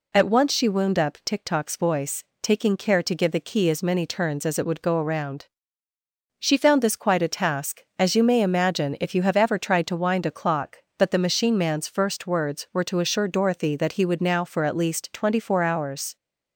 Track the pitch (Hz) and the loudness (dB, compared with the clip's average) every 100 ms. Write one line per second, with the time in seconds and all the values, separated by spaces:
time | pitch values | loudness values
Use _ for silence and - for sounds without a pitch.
0 | _ 202 190 226 285 - 233 190 190 180 | _ 2 4 4 2 2 0 2 0 2
1 | 151 - - 208 - 160 147 - 170 151 | 0 -2 -6 -6 -4 -4 -4 -2 -2 0
2 | 143 - - _ - 214 220 196 - 185 | -4 -8 -12 _ 0 0 2 0 2 0
3 | - 165 170 165 - 226 175 156 180 180 | 0 0 0 0 -2 0 2 0 -2 -2
4 | 165 - 165 147 160 151 165 160 175 165 | -2 -4 -4 -2 -4 -2 -4 -2 -2 0
5 | 151 160 143 139 - _ _ _ _ _ | -2 -4 -4 -10 -16 _ _ _ _ _
6 | _ _ _ _ - 277 294 294 226 - | _ _ _ _ -2 4 4 4 2 0
7 | 214 180 165 - 180 143 147 - _ - | 0 2 0 -2 -2 -2 -6 -12 _ 0
8 | 185 214 233 247 196 180 185 170 143 139 | 2 4 4 4 2 2 0 0 -4 -4
9 | 165 185 190 196 226 202 - 180 165 170 | -2 0 2 2 2 0 0 0 0 -2
10 | 180 185 160 - 190 151 - - _ _ | 0 0 -2 -2 -2 0 -4 -14 _ _
11 | 190 185 180 - 233 214 165 156 - - | 0 2 0 0 2 2 0 -2 -4 -4
12 | 196 - 190 175 147 147 - 180 180 180 | -2 -4 -4 -2 -2 -6 -6 -4 -2 -2
13 | 175 - 202 190 196 175 156 147 156 - | -2 -2 0 0 0 0 -2 0 -2 0
14 | 180 170 180 175 175 170 151 165 170 160 | 0 0 0 0 -2 -2 -2 0 -2 -4
15 | - - 214 220 - 190 170 165 143 139 | -10 -4 0 -2 0 0 2 0 -4 -8
16 | - - _ _ _ | -10 -12 _ _ _